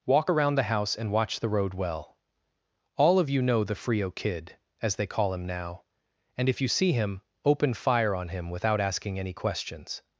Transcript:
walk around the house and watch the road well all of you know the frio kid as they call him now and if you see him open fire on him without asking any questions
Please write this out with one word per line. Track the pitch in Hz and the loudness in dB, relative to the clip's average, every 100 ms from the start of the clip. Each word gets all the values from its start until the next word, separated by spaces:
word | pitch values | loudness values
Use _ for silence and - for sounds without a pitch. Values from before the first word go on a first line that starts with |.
walk | - 139 156 | 4 2 4
around | 156 143 | 2 4
the | 139 | 2
house | 107 110 104 | 2 0 0
and | - 110 | -4 0
watch | 107 110 - | 0 0 -2
the | 113 | 0
road | 104 98 | 0 0
well | 92 92 80 - _ _ _ _ _ _ _ _ - | -2 -4 -4 -8 _ _ _ _ _ _ _ _ 2
all | 151 190 | 4 6
of | 143 | 4
you | 135 | 2
know | 127 117 | 4 2
the | 104 104 | 2 -2
frio | - 110 95 | 0 0 0
kid | - 107 85 80 - _ _ | -2 -4 -4 -8 -20 _ _
as | 113 - | -4 -2
they | 104 | -4
call | - 101 | 0 -2
him | 92 90 | -2 -4
now | 90 87 90 _ _ _ _ _ - | -6 -8 -10 _ _ _ _ _ -2
and | 127 | -2
if | 120 | 0
you | 131 | -2
see | - 190 | 2 2
him | 123 104 98 _ _ | 2 0 -4 _ _
open | 147 147 139 | 0 2 2
fire | 117 135 120 110 | 0 0 2 2
on | 92 87 | 0 -4
him | 90 85 | -6 -4
without | 87 110 107 | -2 0 2
asking | 98 95 104 95 | 0 -2 -6 -4
any | 95 | -6
questions | 90 101 92 - 80 - - _ | -4 -4 -4 -8 -12 -14 -16 _